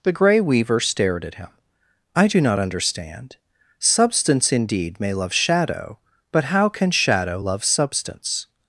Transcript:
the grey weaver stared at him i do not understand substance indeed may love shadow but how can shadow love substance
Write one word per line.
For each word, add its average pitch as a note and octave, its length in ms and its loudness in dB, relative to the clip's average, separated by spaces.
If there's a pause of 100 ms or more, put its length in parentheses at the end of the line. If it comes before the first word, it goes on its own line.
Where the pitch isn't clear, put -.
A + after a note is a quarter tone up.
the F#3 80 2
grey G3+ 300 4
weaver A#2+ 380 2
stared F2+ 460 -2
at E2 100 -12
him F2+ 140 -14 (640)
i G3 120 4
do G3+ 140 4
not A2 180 2
understand F#2 800 -6 (420)
substance - 720 2
indeed G2+ 480 -2
may G2+ 140 -2
love F#2 200 -4
shadow - 680 -2 (320)
but D3+ 140 2
how G3 240 2
can F#3 220 0
shadow F#2 480 0
love G2 260 -4
substance - 840 -4 (220)